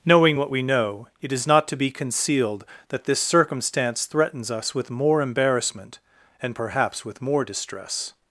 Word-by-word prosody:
"Knowing 165 -4 +7
what 140 -1 -2
we 130 -1 0
know, 120 -4 0 0.2
it 140 -2 -6
is 130 0 -1
not 155 0 +6
to 150 - -5
be 135 -1 0
concealed 125 -5 -1 0.2
that - - -6
this 140 - +1
circumstance 130 -7 +2
threatens 150 -7 -1
us 110 +2 -4
with 130 -2 -4
more 150 +5 +2
embarrassment, 130 -1 -1 0.4
and 125 -2 -4
perhaps 115 -2 -2
with - - -13
more 140 0 0
distress. 100 -3 -6
135 Hz, 165 wpm, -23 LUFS, 120-145 Hz, 0.4 s, Knowing